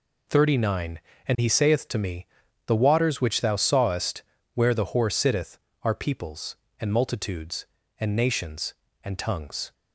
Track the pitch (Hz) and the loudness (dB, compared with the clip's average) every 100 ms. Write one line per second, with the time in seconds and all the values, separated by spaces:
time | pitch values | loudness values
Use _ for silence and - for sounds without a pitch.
0 | _ _ _ 147 147 135 107 92 85 82 | _ _ _ 4 4 4 2 0 -4 -8
1 | _ - - 120 120 - 151 151 - 113 | _ -12 -2 0 2 4 4 4 0 -4
2 | 98 87 - _ _ _ - 110 131 160 | -2 -6 -12 _ _ _ -2 4 4 4
3 | 160 139 120 - 113 104 - 139 113 90 | 2 0 -2 0 0 0 2 2 2 0
4 | - - _ _ _ - 120 113 95 123 | -4 -8 _ _ _ 0 2 2 0 0
5 | 110 - 139 104 82 - _ _ 113 110 | 0 0 0 0 -4 -14 _ _ -4 -2
6 | - 139 82 76 - - _ _ 104 110 | -4 -4 -8 -10 -14 -14 _ _ -2 0
7 | 127 110 - 85 82 - - _ _ _ | 0 -4 -4 -6 -8 -12 -14 _ _ _
8 | 107 104 127 - 82 78 - _ _ _ | -2 0 0 -2 -8 -8 -12 _ _ _
9 | 98 95 - 87 73 - - _ _ | -10 -6 -4 -6 -6 -12 -12 _ _